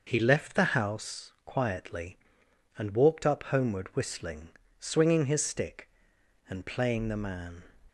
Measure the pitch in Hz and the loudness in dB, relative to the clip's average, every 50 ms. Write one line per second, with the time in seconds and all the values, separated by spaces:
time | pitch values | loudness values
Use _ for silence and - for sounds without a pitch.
0 | _ - - 110 113 120 139 160 - - - - 185 - - 127 107 101 107 107 | _ -2 0 2 6 6 4 4 4 -2 2 2 2 4 2 2 0 0 -4 -6
1 | - - - - - - _ _ _ - - 135 127 110 92 - - - - 85 | -8 -12 -12 -12 -14 -18 _ _ _ -4 -2 0 0 0 0 -4 -6 -8 -8 -8
2 | 85 92 - _ _ _ _ _ _ _ _ _ _ _ _ - 110 104 98 113 | -8 -8 -12 _ _ _ _ _ _ _ _ _ _ _ _ -6 -6 -2 2 6
3 | 135 156 156 - - 151 143 - - - - 135 131 120 101 95 95 - - 135 | 6 6 4 4 0 0 0 0 -2 0 0 2 2 0 -2 -4 -6 -4 -4 -4
4 | 120 - - - - 85 78 76 78 - _ - _ _ _ _ - - - 156 | -4 -4 -8 -10 -10 -10 -10 -10 -14 -18 _ -20 _ _ _ _ -12 -2 2 4
5 | 160 165 165 160 147 131 151 147 - - - - 98 82 - - - _ _ _ | 4 6 4 4 4 2 2 0 0 -2 -4 -4 -6 -6 -8 -16 -20 _ _ _
6 | _ _ _ _ _ _ _ _ _ - 98 92 90 - - - 127 123 120 113 | _ _ _ _ _ _ _ _ _ -10 -10 -8 -8 -8 -4 -2 0 0 0 0
7 | 113 110 107 104 104 98 92 90 87 87 87 87 90 - - - - - | -2 -2 -2 -4 -4 -6 -6 -8 -8 -12 -14 -16 -20 -20 -20 -20 -20 -20